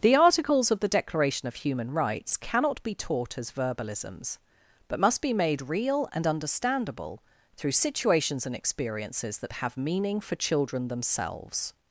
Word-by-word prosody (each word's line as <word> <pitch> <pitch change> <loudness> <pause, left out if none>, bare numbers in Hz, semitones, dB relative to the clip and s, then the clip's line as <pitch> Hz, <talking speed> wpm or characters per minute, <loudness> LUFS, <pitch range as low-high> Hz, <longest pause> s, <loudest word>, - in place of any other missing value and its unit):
The 225 +5 +7
Articles 295 -6 +6
of 220 - +2
the 205 - 0
Declaration 155 -9 0
of 120 - -7
Human 130 -4 -4
Rights 160 +2 +3
cannot 290 -4 -1
be 220 -3 -6
taught 120 -9 -5
as 120 -2 -6
verbalisms, 125 -5 -5 0.5
but - - -5
must 200 +5 +4
be 290 - -1
made 165 - 0
real 245 - -2
and 165 +1 -4
understandable 160 - -2 0.3
through - - -4
situations 150 - +4
and 125 - -6
experiences 110 -5 -2
that - - -10
have 125 0 -6
meaning 190 +9 -2
for 205 -4 -6
children 140 -6 -1
themselves. 120 0 -1
155 Hz, 150 wpm, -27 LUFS, -, 0.5 s, The